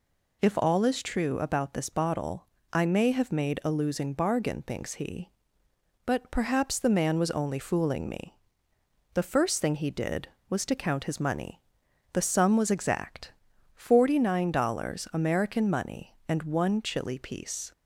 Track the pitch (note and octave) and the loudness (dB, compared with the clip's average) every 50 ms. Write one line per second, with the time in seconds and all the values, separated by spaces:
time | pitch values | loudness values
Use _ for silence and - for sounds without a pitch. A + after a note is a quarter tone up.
0 | _ _ _ _ _ _ _ _ - G3 G3 - - D#3+ E3+ F#3 A3 B3+ C4 - | _ _ _ _ _ _ _ _ 2 2 2 4 2 4 4 4 4 2 0 0
1 | - - - F#3+ E3+ C#3+ C3+ - D#3 D3+ D#3+ C#3+ C#3 C3+ - - - - _ D3+ | -6 -4 -2 0 0 0 0 -2 -2 0 0 -2 -2 -2 -6 -6 -8 -4 _ 0
2 | D#3+ E3 E3 - - D2+ E2+ - _ _ _ _ _ _ - E3+ E3+ E3+ F3+ G3+ | 0 0 0 -2 -4 -4 -6 -8 _ _ _ _ _ _ 0 0 2 2 4 4
3 | A3+ B3 B3+ C4 B3+ - - D#3 C#3+ C#3+ D3 - - D#3 D#3 D3+ D3+ D3 C#3 - | 4 2 2 2 0 0 0 -2 0 0 -2 -2 -2 0 0 0 0 0 -2 -2
4 | C#3+ C#3 C#3 - - G3 A#3 B3 G#3+ - D2 - - - B2 - - - - - | -4 -4 -2 -2 0 0 0 0 0 -2 -4 -4 -6 -8 -8 -8 -8 -10 -8 -8
5 | D#3 - - - F3 _ _ _ _ _ _ _ _ _ _ _ _ _ _ _ | -8 -8 -8 -10 -12 _ _ _ _ _ _ _ _ _ _ _ _ _ _ _
6 | _ - B3 A#3+ - - - B3+ A3+ A#3+ B3+ C4 C4+ - - - - B3 G#3+ F#3 | _ -2 -2 -2 -2 -4 -2 -2 0 2 0 0 0 0 -4 0 2 4 4 4
7 | D#3+ D#3 D#3+ E3 E3+ E3 - - D3 C#3+ C#3 C#3 - - F3+ E3+ E3 D3 C3 D#2+ | 4 4 2 2 0 0 0 -2 -2 -2 -4 -6 -2 0 0 2 2 0 0 -2
8 | D#2+ - - - - - _ _ _ _ _ _ _ _ _ _ _ _ _ _ | -4 -6 -8 -10 -12 -14 _ _ _ _ _ _ _ _ _ _ _ _ _ _
9 | _ _ _ F3+ F3 - - C4+ E4 F#4 - - - D3+ D3+ D3 D#3 C#3+ - - | _ _ _ -2 -2 2 2 2 2 2 0 0 0 0 0 0 -4 -4 -4 -4
10 | - - - - - - _ _ _ _ F#3+ G3 - - C4+ - - F3+ C#3+ C#3 | -4 -4 -4 -6 -6 -10 _ _ _ _ -4 -4 0 -2 -2 -2 0 -2 -2 -2
11 | - - D3 - D3 C#3 G#2 D2 A#1 - - _ _ _ _ _ _ _ _ _ | -2 -6 -4 -2 -2 -2 -2 -4 -6 -12 -14 _ _ _ _ _ _ _ _ _
12 | _ _ - F3+ - - - G3+ F3+ F#3+ G#3+ A3+ A3 G#3 G3+ F3+ - - G2+ - | _ _ -2 -2 0 2 2 4 4 6 4 4 4 2 0 0 0 -2 -2 -2
13 | - - _ - - - _ _ _ _ _ _ _ _ _ - - - A#3+ A#3+ | -4 -12 _ -18 -20 -20 _ _ _ _ _ _ _ _ _ -20 2 6 6 6
14 | B3 C4 D4 D4 B3 G3+ F#3 F3+ F3+ F3 D#3 C#3 B2 A2+ A2+ D2+ - B1+ - - | 8 6 4 2 4 2 2 2 0 2 2 2 0 0 -2 -4 -6 -6 -8 -8
15 | - - - D#3+ D#3+ D#3+ E3 F3+ G#3 G#3 - A3+ A3 G3+ E3+ B2+ F#2 - G#1+ - | -10 -6 -4 -2 0 2 2 2 0 0 0 0 0 2 0 0 -2 -6 -10 -12
16 | - - _ _ _ - D#3+ D#3 D#3 D#3 D3+ E3 F3 F#3 G#3 G#3+ - - - C#3 | -14 -18 _ _ _ -2 -2 -2 -2 -2 0 2 2 2 0 0 -2 -4 -4 -4
17 | - A#2+ B2+ B2+ - - - - - - - - - - _ _ _ | -4 -4 -8 -8 -8 -10 -10 -10 -8 -10 -10 -10 -10 -14 _ _ _